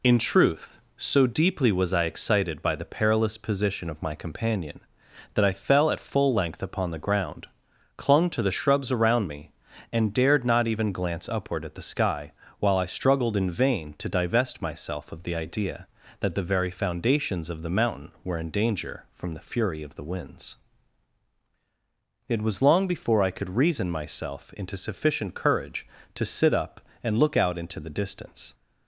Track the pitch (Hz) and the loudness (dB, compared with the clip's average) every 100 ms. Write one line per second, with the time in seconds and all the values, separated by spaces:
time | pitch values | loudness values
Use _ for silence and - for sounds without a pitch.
0 | 127 120 - 190 127 80 - - _ _ | 6 4 4 4 4 2 -12 -20 _ _
1 | - 143 127 110 165 - 127 92 90 90 | 0 4 4 4 0 2 2 2 2 0
2 | 85 - - 104 85 78 85 78 - - | 0 -2 2 2 2 -2 -2 -2 -6 -2
3 | 110 110 110 - - 98 101 - 85 78 | 2 2 0 -4 -4 0 0 -2 -8 -4
4 | 80 78 87 78 117 107 76 - _ _ | -6 -4 -8 -4 -2 -2 -4 -10 _ _
5 | _ - - - 101 95 - 139 151 98 | _ -20 -4 2 2 0 2 4 4 0
6 | - 143 139 113 85 - 95 - 90 80 | -2 2 2 2 0 -4 -6 -4 -4 -4
7 | - 101 82 - - _ _ _ _ - | 0 0 0 -8 -18 _ _ _ _ -6
8 | - 147 175 - 98 - - 139 127 120 | 4 6 4 2 0 2 2 2 2 2
9 | 113 120 90 73 76 _ _ - - 117 | 4 4 0 -6 -14 _ _ -20 -4 0
10 | 110 117 135 143 123 120 117 107 107 92 | 2 4 4 4 4 2 2 0 0 0
11 | 90 85 - 110 - 82 76 - - - | -2 -2 -4 -6 -4 -6 -4 -8 -8 0
12 | 107 76 76 _ - _ 101 95 90 - | 0 0 -8 _ -20 _ 2 2 0 0
13 | 131 139 120 104 95 87 135 104 78 - | 2 2 2 2 0 2 0 0 -4 -8
14 | 95 92 87 117 127 - 85 78 - 73 | -4 -2 2 0 0 -4 -6 -6 -6 -6
15 | - 82 87 82 80 - 98 73 - _ | -8 -10 -6 -4 -4 -2 -4 -6 -14 _
16 | - - 101 92 87 95 92 - 95 87 | -20 -4 -2 -2 0 0 0 -2 -4 0
17 | 113 143 - 90 80 82 82 95 117 69 | 0 0 0 -4 -4 -6 -2 0 0 -2
18 | 76 - 92 85 82 101 113 107 69 - | -14 -12 -6 -4 -2 0 0 -2 -6 -10
19 | - _ 90 78 - 120 107 78 73 - | -16 _ -8 -8 -6 -2 -2 -2 -10 -10
20 | 76 92 71 - - - _ _ _ _ | -6 -6 -8 -12 -12 -14 _ _ _ _
21 | _ _ _ _ _ _ _ _ _ _ | _ _ _ _ _ _ _ _ _ _
22 | _ _ - 113 110 101 139 175 190 175 | _ _ -4 -2 0 4 4 4 2 -2
23 | - 110 95 - 90 95 165 160 90 82 | 2 2 2 0 -4 2 2 2 -2 -2
24 | 76 - 76 71 - - 95 95 - - | -4 -4 -4 -8 -14 -10 -6 -4 -6 -2
25 | 156 - 98 - 147 110 71 - - - | -2 -2 -6 -2 0 0 -4 -12 -12 -20
26 | - - 113 - 156 104 80 - _ _ | -16 -4 -2 2 2 2 -2 -10 _ _
27 | 117 107 147 120 90 85 85 - 78 76 | -2 2 2 4 0 -2 -6 -8 -6 -4
28 | 101 - - - - - _ _ | -4 -6 -10 -12 -14 -16 _ _